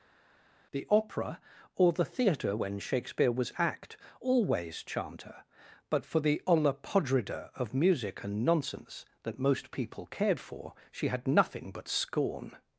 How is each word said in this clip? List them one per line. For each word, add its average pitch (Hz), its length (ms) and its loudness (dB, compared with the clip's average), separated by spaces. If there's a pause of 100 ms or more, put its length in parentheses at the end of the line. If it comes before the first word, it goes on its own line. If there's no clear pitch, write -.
(720)
The 139 180 -4
opera, 175 520 0 (340)
or 175 180 6
the 156 120 2
theatre 151 500 2
when 101 260 -2
Shakespeare 127 520 2
was 120 260 0
act, - 400 -4 (240)
always 135 640 0
charmed 85 400 -6
her, - 220 -16 (460)
but 143 160 0
for 165 140 0
the 147 260 2
olla 156 260 4
podrida 123 840 0
of 123 200 -4
music 131 500 0
and 104 200 -2
nonsense - 600 -2 (200)
that 117 140 -6
most 135 320 0
people - 360 -6
cared 196 340 -2
for - 340 -12 (160)
she - 180 -4
had 127 180 -4
nothing 135 440 0
but - 180 -12
scorn. - 680 -4 (220)